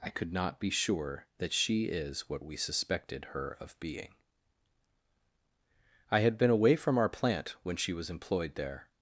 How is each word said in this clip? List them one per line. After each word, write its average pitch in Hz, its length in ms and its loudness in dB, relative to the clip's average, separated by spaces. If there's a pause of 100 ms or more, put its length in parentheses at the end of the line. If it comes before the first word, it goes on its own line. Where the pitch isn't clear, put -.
"I 90 80 -8
could 85 240 -6
not 90 260 -2
be 101 100 0
sure 76 580 -2 (100)
that 87 140 -4
she 110 340 0
is 71 440 -4
what 71 120 -4
we 76 140 -10
suspected - 760 -4
her 69 280 -6
of - 200 -14
being. - 340 -8 (2000)
I 107 80 6
had 110 180 4
been 120 120 6
away 117 260 8
from 139 220 2
our 110 120 4
plant - 540 -2
when 87 140 -2
she - 160 -2
was 85 180 -4
employed 85 440 -2
there. 69 340 -6 (140)